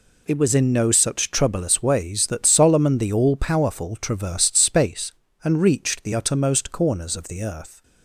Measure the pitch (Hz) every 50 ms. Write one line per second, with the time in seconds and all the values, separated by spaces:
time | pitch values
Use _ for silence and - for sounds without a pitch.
0 | _ _ _ _ _ - 151 147 151 123 - 139 131 127 123 120 113 117 113 -
1 | - 117 110 - - - - - 143 123 98 95 87 85 - - - 131 143 113
2 | 85 85 98 104 - - 120 - - - - - 151 165 160 151 147 143 135 120
3 | 113 101 104 110 123 139 139 139 - - 165 160 151 117 - - 85 87 113 -
4 | - - 120 98 101 92 87 92 - - - - - - - 170 135 87 85 -
5 | - - _ _ _ _ _ _ - 156 160 156 180 202 143 - _ - - -
6 | _ - - 113 - - 139 139 139 135 135 - - - - - 170 156 113 85
7 | 82 82 - 95 87 - 87 90 110 110 85 78 78 - - - _ _ _ _